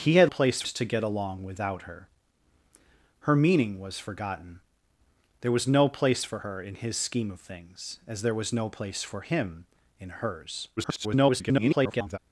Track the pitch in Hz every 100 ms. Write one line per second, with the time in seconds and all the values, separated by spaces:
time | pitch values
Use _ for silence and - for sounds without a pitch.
0 | 151 175 170 - 131 - - - 110 113
1 | 107 104 98 92 95 95 98 92 - 85
2 | 98 _ _ _ _ _ _ _ _ _
3 | _ _ - 147 156 180 110 95 95 -
4 | - 95 101 92 87 85 _ _ _ _
5 | _ _ _ _ 123 120 131 143 143 -
6 | 139 123 - 107 104 95 92 95 117 107
7 | - 123 107 92 - 90 85 95 - -
8 | - 110 117 110 107 120 110 - 101 -
9 | - 101 - 165 101 82 90 _ _ _
10 | 92 - 113 82 73 - - - - -
11 | 107 135 139 127 - 131 117 151 131 -
12 | 104 98 _